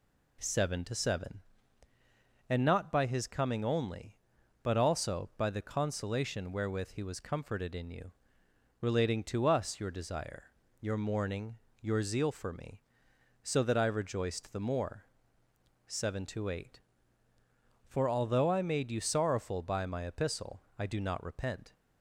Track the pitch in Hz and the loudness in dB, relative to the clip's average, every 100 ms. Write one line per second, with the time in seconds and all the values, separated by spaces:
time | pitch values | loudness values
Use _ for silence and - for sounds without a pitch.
0 | _ _ _ - - - 92 90 87 117 | _ _ _ -10 -2 0 2 0 -4 -2
1 | - 87 95 101 - _ _ _ - _ | 0 0 -4 -12 -18 _ _ _ -20 _
2 | _ _ _ _ _ 127 135 190 - 147 | _ _ _ _ _ 4 6 4 4 2
3 | 131 127 - - 131 113 107 165 113 87 | 2 0 -2 0 0 2 2 0 -2 -6
4 | 104 - _ _ _ _ 120 113 135 165 | -12 -20 _ _ _ _ 2 4 4 4
5 | - 90 98 - 107 101 - - 147 - | 0 -2 -4 -2 0 0 -4 -2 -2 -2
6 | 104 120 139 110 90 98 101 95 92 - | -2 0 -2 -4 -4 -2 0 -2 -4 -6
7 | 98 90 - 151 147 101 87 87 85 87 | -6 -8 -4 -6 -2 -4 -4 -6 -8 -10
8 | 85 _ _ _ _ _ _ _ 120 117 | -12 _ _ _ _ _ _ _ 2 4
9 | 113 113 104 120 135 151 - - 98 90 | 4 2 0 0 4 2 0 -6 -6 -6
10 | 85 85 - - - _ _ _ 107 107 | -6 -6 -6 -12 -18 _ _ _ -2 0
11 | 104 107 98 98 110 117 _ _ 107 110 | 2 2 0 -2 -6 -12 _ _ 0 2
12 | 101 117 151 - 92 85 80 - _ _ | 2 2 0 -2 -8 -8 -14 -18 _ _
13 | _ _ _ _ - 143 120 117 113 107 | _ _ _ _ 0 2 4 4 4 2
14 | 95 98 90 - - 101 107 135 95 104 | -2 -2 -2 -4 -8 -4 0 0 -2 -6
15 | _ _ _ _ _ _ _ _ _ - | _ _ _ _ _ _ _ _ _ -4
16 | 110 98 92 113 101 85 - - _ _ | -2 -2 -4 -4 -2 -4 -8 -20 _ _
17 | _ _ _ _ _ _ _ _ _ 135 | _ _ _ _ _ _ _ _ _ 0
18 | 131 120 117 123 156 185 180 151 123 113 | 2 2 2 4 4 2 2 0 0 -2
19 | - 151 160 123 - 95 87 95 92 87 | 0 2 4 2 0 -4 0 -2 0 -2
20 | 87 - 156 - - - _ - 104 107 | -4 -2 -2 -2 -8 -12 _ -6 -2 0
21 | 98 87 85 - 131 98 - _ _ _ | 0 -2 -4 -4 -4 -4 -10 _ _ _